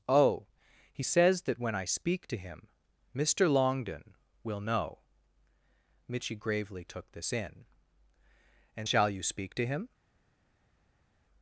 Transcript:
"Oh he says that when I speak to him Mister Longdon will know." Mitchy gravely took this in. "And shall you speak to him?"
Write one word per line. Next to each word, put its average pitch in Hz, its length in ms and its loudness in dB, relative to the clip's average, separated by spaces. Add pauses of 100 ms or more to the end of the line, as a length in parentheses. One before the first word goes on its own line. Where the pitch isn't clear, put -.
"Oh 131 380 4 (440)
he - 120 -8
says 175 400 4
that 120 160 -2
when 113 180 -2
I 95 80 -4
speak - 440 -4
to 104 100 -4
him 87 300 -12 (440)
Mister 156 380 2
Longdon 131 680 0 (280)
will 104 180 -4
know." 101 380 -2 (1080)
Mitchy 120 280 -6
gravely 107 500 -4
took - 260 -12
this - 220 -6
in. 98 320 -6 (1120)
"And 110 120 -6
shall 107 240 4
you 95 120 -6
speak - 320 -6
to 123 120 0
him?" 151 220 -4 (1500)